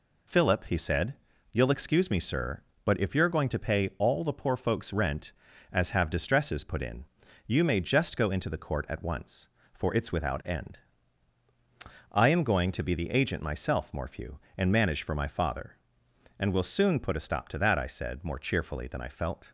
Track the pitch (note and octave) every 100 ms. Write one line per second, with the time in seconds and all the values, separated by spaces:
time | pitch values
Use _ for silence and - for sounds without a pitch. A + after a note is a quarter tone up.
0 | _ _ _ F3+ C#3 G#2 - E2+ - D2
1 | G#2 - _ _ _ A2 B2+ C#3 - D#3
2 | F#3 F#2 - C#2 B1 D2+ _ _ - G2+
3 | F#2+ C#3+ E3+ E3+ C3+ - - G2+ G2 _
4 | A2 D3 E3 C3+ C#3 B2+ - A2 - G2
5 | F2+ D2 - _ - - - F#2+ - F#2+
6 | E2 E2+ - C#3 C#3+ D2 - D2 B1 A1+
7 | - _ - - - B2+ E3+ G#2+ E2+ C#3
8 | E3+ - G#2+ F#2 - D#2 - D2+ - D2
9 | E2+ C#2+ - - - _ _ - F#2 -
10 | - E2 D2 C#2 - E2+ - - _ _
11 | _ _ _ _ _ _ _ _ - -
12 | _ - A#2+ F3 C#3+ F#2+ F2+ - F2+ E2
13 | E2+ C3 C#3 E2+ D#2 D2+ - A#2+ - C#2+
14 | B1+ - A#1 - _ - F#2 A2 G2+ D2+
15 | - D2+ D2 - E2 - - _ _ _
16 | _ _ _ - G2 F#2 F2+ - G3 D3+
17 | - D#2+ - C#2+ - D2 G#2 E2+ C2 -
18 | A#1+ B1+ E2 C2+ - F2 - C2+ B1+ C2
19 | B1 - E2+ - -